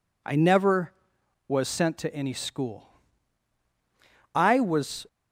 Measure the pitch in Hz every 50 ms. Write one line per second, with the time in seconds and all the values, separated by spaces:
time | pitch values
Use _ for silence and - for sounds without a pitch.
0 | _ _ _ _ _ - 135 151 160 175 190 196 196 196 190 185 170 - _ _
1 | _ _ _ _ _ _ _ _ _ - 139 135 131 - - - 175 165 160 -
2 | - 156 - 151 139 135 120 - - - _ - 135 117 104 95 - _ _ _
3 | _ _ _ _ _ _ _ _ _ _ _ _ _ _ _ _ _ _ _ _
4 | _ _ _ _ _ _ _ 147 170 202 240 269 247 185 160 151 135 - - -
5 | - - _ _ _ _